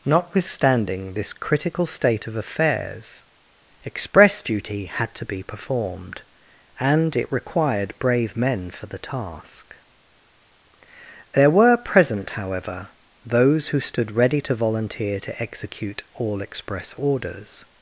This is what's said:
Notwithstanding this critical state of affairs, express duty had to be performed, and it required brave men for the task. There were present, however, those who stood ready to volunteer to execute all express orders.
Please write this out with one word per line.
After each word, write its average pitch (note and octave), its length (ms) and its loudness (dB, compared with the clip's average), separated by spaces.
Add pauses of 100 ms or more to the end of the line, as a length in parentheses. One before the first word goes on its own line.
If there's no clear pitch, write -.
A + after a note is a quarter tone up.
Notwithstanding B2 1080 2
this G2+ 180 -2
critical - 540 -2
state A#2+ 400 0
of A2 100 -10
affairs, G#2+ 880 -4 (600)
express - 580 4
duty G2+ 440 -4
had - 280 -6
to - 120 -8
be F#2+ 180 -8
performed, F#2 800 -6 (580)
and D3+ 380 2
it A#2 120 -2
required A#2+ 720 -2
brave B2 340 0
men A#2 360 -2
for - 160 -14
the - 120 -10
task. - 800 -10 (1600)
There C#3+ 160 8
were A3+ 260 8
present, D3 560 2
however, F#2+ 600 -6 (360)
those C3 420 4
who C#3+ 120 0
stood A2 320 -2
ready B2+ 300 4
to - 120 -2
volunteer A2 640 0
to - 240 -8
execute - 640 -8 (100)
all G#2 280 -2
express - 540 -8
orders. G#2+ 680 -4 (180)